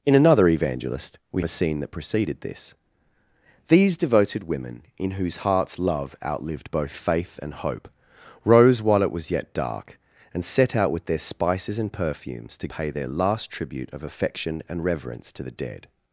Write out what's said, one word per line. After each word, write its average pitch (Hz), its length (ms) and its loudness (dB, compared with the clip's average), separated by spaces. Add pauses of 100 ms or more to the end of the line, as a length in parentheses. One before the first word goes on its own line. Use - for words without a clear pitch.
In 139 120 6
another 135 340 8
Evangelist 65 680 -2 (120)
we 92 120 -2
a 85 120 -2
scene 78 260 -2
that - 100 -8
preceded 87 500 -4
this. - 320 -12 (920)
These 185 300 6
devoted 107 480 2
women, 65 360 -6 (160)
in 95 140 -4
whose 95 340 -4
hearts 95 320 0
love 78 380 -2 (100)
outlived 76 460 -6
both 73 180 -2
faith - 540 -4
and 71 100 -10
hope, - 340 -8 (580)
rose 120 360 6
while 104 220 4
it 92 80 0
was 82 180 -8
yet 76 240 -4
dark, 57 460 -8 (340)
and 90 100 -4
set - 320 2
out 98 160 2
with 85 140 -4
their 80 140 -2
spices 95 580 -2
and 110 160 -4
perfumes 65 640 -6
to - 100 -8
pay 78 220 -6
their 69 180 -6
last 92 440 -2
tribute 67 420 -8
of 69 80 -12
affection - 680 -6
and 82 160 -6
reverence 65 480 -4
to - 120 -12
the 62 100 -10
dead. 55 340 -10 (240)